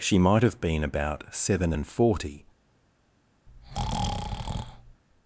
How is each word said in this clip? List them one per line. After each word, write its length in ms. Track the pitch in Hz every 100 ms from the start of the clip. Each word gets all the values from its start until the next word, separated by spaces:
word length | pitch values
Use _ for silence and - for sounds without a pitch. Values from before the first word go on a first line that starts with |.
She 160 | - 98
might 240 | 92 107
have 180 | 117 -
been 240 | 87 78
about 420 | 76 73 73 71 -
seven 440 | - - 95 87
and 140 | 76
forty. 600 | 69 - 117 98 76 73 - _ _ _ _ _ _ _ _ _ - - - - 50 50 50 50 50 50 50 50 50 - - - _ _